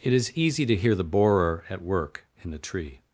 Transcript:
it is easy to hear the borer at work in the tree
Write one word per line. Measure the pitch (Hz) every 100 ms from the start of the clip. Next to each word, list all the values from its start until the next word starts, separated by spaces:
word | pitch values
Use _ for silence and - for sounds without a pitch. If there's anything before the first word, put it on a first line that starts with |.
it | 135
is | 127 120
easy | - 165 147
to | 127
hear | 104 117
the | 98
borer | 82 101 104 101 85 82 -
at | 95
work | 85 95 73 - _ _
in | 85
the | 78
tree | - 95 76 67 _